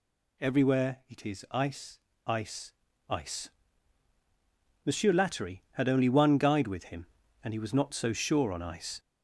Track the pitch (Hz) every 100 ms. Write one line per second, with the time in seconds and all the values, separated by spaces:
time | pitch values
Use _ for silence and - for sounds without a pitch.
0 | _ _ _ _ 135 135 135 131 131 127
1 | _ 120 107 98 - 120 139 139 - -
2 | _ _ - 113 107 - - _ _ _
3 | - 87 71 - - _ _ _ _ _
4 | _ _ _ _ _ _ _ _ 147 -
5 | 214 175 190 - 90 95 _ - 139 131
6 | 127 135 147 143 143 151 127 92 - 87
7 | 85 _ _ _ 113 110 107 135 139 -
8 | 120 107 - 151 120 87 85 82 - -
9 | _ _